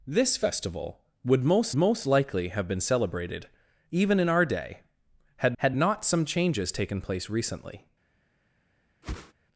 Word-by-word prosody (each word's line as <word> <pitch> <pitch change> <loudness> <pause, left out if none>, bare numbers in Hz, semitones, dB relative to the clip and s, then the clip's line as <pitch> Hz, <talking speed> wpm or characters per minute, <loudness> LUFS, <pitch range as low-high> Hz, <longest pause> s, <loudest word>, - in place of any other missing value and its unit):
This 255 +2 +3
festival - - -4 0.2
would 130 0 +3
most 185 - +2
most 185 - +2
likely 135 -10 +1
have 100 -2 -4
been 95 -2 -3
celebrated 90 -7 -2 0.4
even 200 +3 +2
in 175 -2 +2
our 175 +1 +5
day - - -6 0.6
had 125 -1 +1
had 135 -1 +1
not 205 +9 +1
some 170 -2 +2
changes 155 - -1
taken 100 -1 -4
place 95 0 -6
recently. 115 +1 -6
135 Hz, 130 wpm, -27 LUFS, -, 0.6 s, our